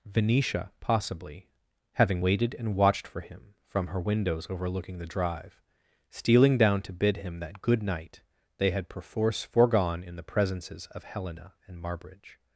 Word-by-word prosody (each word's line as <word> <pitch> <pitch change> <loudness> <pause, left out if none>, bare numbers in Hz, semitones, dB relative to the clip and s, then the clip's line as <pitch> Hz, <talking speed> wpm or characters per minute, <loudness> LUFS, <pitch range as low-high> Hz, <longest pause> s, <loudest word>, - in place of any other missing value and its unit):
Venetia, 115 +5 +1
possibly, 95 -6 -3 0.4
having 90 -2 +3
waited 100 +7 +2
and 110 -4 -4
watched 100 0 +4
for - - -9
him 100 0 -19
from 95 -3 -3
her 95 - -4
windows 95 -4 -2
overlooking 90 0 -5
the 85 - -8
drive, 85 -2 -5 0.5
stealing 130 +3 +6
down 100 -4 +5
to 95 - -12
bid 100 +3 +1
him 90 -3 -9
that 85 +4 -11
good 120 -2 +2
night 85 -5 -6 0.4
they 95 -1 +3
had 95 -1 -4
perforce 110 +5 -2
foregone 105 -8 +3
in 85 -1 -13
the 85 - -10
presences 95 -4 -3
of - - -12
Helena 90 -1 -10
and 90 -2 -15
Marbridge.... 85 +2 -10
95 Hz, 160 wpm, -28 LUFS, 90-105 Hz, 0.5 s, stealing